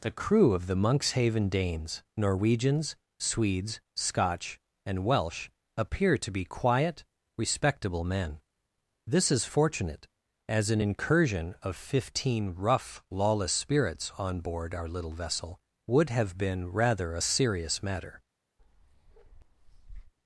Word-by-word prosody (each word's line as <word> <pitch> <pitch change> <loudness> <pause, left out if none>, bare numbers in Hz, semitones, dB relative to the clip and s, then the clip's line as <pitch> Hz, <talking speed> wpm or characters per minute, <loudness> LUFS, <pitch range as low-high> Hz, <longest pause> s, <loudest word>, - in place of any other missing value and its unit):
The - - -3
crew 200 - +5
of 90 0 -4
the 95 - -2
'Monkshaven' 110 0 +2
Danes, 85 -4 -2 0.2
Norwegians, 115 +9 +2 0.2
Swedes, 105 0 -1
Scotch, - - -1 0.2
and 95 -1 -4
Welsh 115 - 0 0.3
appear 195 -2 +2
to 115 - -6
be 95 -1 -3
quiet, 130 - +1 0.3
respectable 85 -1 0
men. 90 -4 -4 0.6
This 175 +2 +4
is 135 -6 +3
fortunate, 145 - 0 0.4
as 110 0 +1
an 110 -1 +3
incursion 105 - +2
of 95 -2 -5
fifteen 115 -6 -2
rough 115 +8 0
lawless 100 0 +1
spirits 145 -3 0
on 95 -3 -4
board 85 0 -6
our 85 -1 -6
little 85 -1 -7
vessel 85 +1 -5 0.3
would 145 +6 +4
have 110 -7 -1
been 95 -2 -3
rather 95 -4 +1
a 85 - -2
serious 90 - +2
matter. 100 -3 -7
100 Hz, 120 wpm, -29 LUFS, 90-120 Hz, 0.6 s, crew